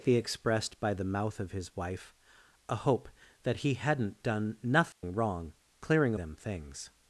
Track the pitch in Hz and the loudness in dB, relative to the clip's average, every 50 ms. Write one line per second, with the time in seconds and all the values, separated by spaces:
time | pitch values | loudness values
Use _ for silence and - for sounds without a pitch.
0 | - 135 123 120 113 - - - - 117 110 110 107 - - _ - 107 101 92 | 6 6 4 4 2 -2 -8 -2 0 2 2 2 0 -4 -6 _ 0 0 0 0
1 | 95 95 98 101 104 107 - - 101 85 - 98 87 - _ 95 87 90 95 90 | -2 -2 0 0 -2 -2 -2 -4 -8 -6 -4 -8 -8 -6 _ -6 -6 -6 -6 -8
2 | - - _ _ _ _ - - - _ _ _ _ - 127 - - 233 233 214 | -10 -16 _ _ _ _ -20 -20 -20 _ _ _ _ -6 -6 0 2 2 2 2
3 | - - - _ - - _ _ _ 127 113 90 - 143 127 - - 147 151 135 | 0 -10 -20 _ -20 -20 _ _ _ -2 -2 0 0 0 0 0 0 0 0 0
4 | 113 98 - _ - 127 110 107 107 107 110 _ - 120 131 160 170 - - _ | 0 -4 -4 _ -4 -2 0 0 -2 -4 -4 _ -2 4 4 4 4 4 -4 _
5 | - 87 90 107 113 107 92 85 85 78 - _ _ _ _ _ - - 156 160 | -8 -4 0 0 0 0 0 -2 -6 -10 -12 _ _ _ _ _ 0 2 4 4
6 | 147 120 110 104 87 78 78 - - 110 101 85 73 71 69 - - - _ _ | 4 4 2 0 -4 -8 -10 -10 -8 -8 -6 -6 -10 -12 -14 -16 -16 -16 _ _
7 | _ | _